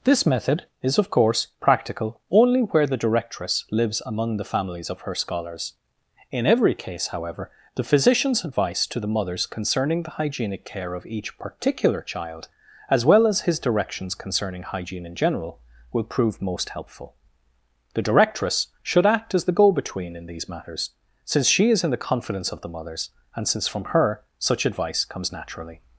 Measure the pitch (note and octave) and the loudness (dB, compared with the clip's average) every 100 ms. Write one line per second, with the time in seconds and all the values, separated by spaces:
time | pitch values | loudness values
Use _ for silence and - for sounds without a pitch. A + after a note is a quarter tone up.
0 | - C#4 D#3+ B2 - D#3 - _ C3 C3+ | 4 4 4 2 2 0 -2 _ 0 0
1 | G3 C3+ A2 A2+ - _ - B2+ - - | 2 4 4 2 -4 _ 4 4 0 -4
2 | A2 - _ G3+ B3 B3+ A3+ D#3+ D3 C3 | -6 -6 _ 6 6 4 2 2 2 2
3 | A2+ A2+ - - F2+ - - A2 A#2 G#2+ | 2 2 -2 -10 -4 -6 -2 0 0 -2
4 | - A2 A#2 G#2+ F#2+ G#2+ F#2+ F2 E2+ F#2 | -4 -2 -2 -2 -2 -2 -2 -6 -8 -8
5 | - F2+ - F2 E2+ E2 - _ _ _ | -6 -6 -4 -4 -6 -10 -12 _ _ _
6 | _ _ _ C3 A#2+ A#3+ G3 G#2 - E2+ | _ _ _ -2 2 4 4 2 -6 -8
7 | - F2 E2+ E2 F#2+ _ _ - A#2+ C#3+ | -6 -4 -6 -8 -10 _ _ -6 2 4
8 | A3 B3+ C#4 B3 D#3 A2+ F#2 F2+ - - | 4 4 0 -2 -2 -2 0 -2 -4 -4
9 | G#2+ A2 F#2 F2+ - - G#2 C3+ C#3+ E3+ | 0 0 0 -4 -6 -4 -2 0 0 -2
10 | E3 - D3+ C#3+ G#2+ F#2+ - G2+ F2+ F2+ | -4 -4 -4 -2 -4 -4 -8 -8 -6 -6
11 | - A2 - _ - _ C4+ - - F#2 | -6 -8 -8 _ -12 _ -2 2 0 0
12 | - - E2 E2 - _ _ - - C3 | -6 -8 -8 -10 -16 _ _ -20 0 2
13 | A#2+ G#3 A3+ G3 - D#3+ B2+ G#2+ G2 - | 6 6 6 2 -2 -2 0 0 -2 -6
14 | F#2 - G2+ - G2 F2+ F2 F#2+ F2+ F#2 | -8 -8 -6 -4 -4 -8 -8 -8 -6 -10
15 | F2 E2+ E3 B2+ E2 - - - - A#2 | -10 0 0 0 -6 -12 -20 -20 -4 -4
16 | A2+ - A2+ - F#2+ F2+ - E2 - - | -2 2 0 0 -4 -4 -6 -8 -12 -14
17 | - _ _ _ _ _ _ _ _ A#2+ | -18 _ _ _ _ _ _ _ _ -2
18 | A2 A#2+ G#3+ - F#2 - - _ - F3 | 4 4 4 0 -2 -2 -6 _ 2 4
19 | F#3+ A3 - F3+ - F3+ G#3 E3+ - F#2+ | 4 2 0 -2 0 4 4 4 -4 -8
20 | F2 E2+ E2+ E2 - E2+ - E2 - _ | -8 -10 -12 -12 -10 -10 -10 -10 -10 _
21 | _ _ - D3+ C3 - A3+ A3 E3 B2 | _ _ 0 2 2 4 4 4 2 -2
22 | - B2+ - F#2+ F#2 E2+ F2 E2 D#2+ E2 | 0 -2 -2 -6 -4 -8 -8 -10 -10 -10
23 | - _ _ - G#2+ A2 - G#2+ - E3 | -10 _ _ -6 -4 -2 -4 -4 0 2
24 | A#2+ G#2+ _ _ - A#2+ C3 - E2 - | 2 0 _ _ -2 0 0 -2 -4 -4
25 | - G2+ F2+ E2 - - E2 E2 _ | -6 -6 -8 -8 -12 -12 -12 -16 _